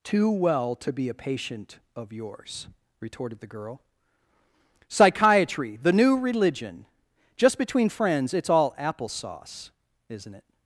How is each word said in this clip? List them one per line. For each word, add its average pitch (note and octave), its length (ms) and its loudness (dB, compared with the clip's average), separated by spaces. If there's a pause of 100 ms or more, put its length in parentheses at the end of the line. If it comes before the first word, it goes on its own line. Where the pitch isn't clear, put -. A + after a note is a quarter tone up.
"Too G#3+ 280 2
well D#3 460 0
to - 140 -4
be B2+ 180 -4
a A#2+ 40 -6
patient B2+ 680 -8 (160)
of A2 160 -12
yours," - 560 -14 (320)
retorted A2+ 400 -10
the A2+ 80 -16
girl. A2 340 -12 (1040)
"Psychiatry! F#3+ 920 4
The E3+ 120 4
new C4 240 4
religion! F#3 680 -2 (520)
Just B3+ 200 4
between A#3+ 320 2
friends, D3+ 440 0
it's F#3 160 -2
all D#3+ 280 4
applesauce, - 920 -8 (400)
isn't G#2 240 -14
it?" F#2+ 100 -20 (220)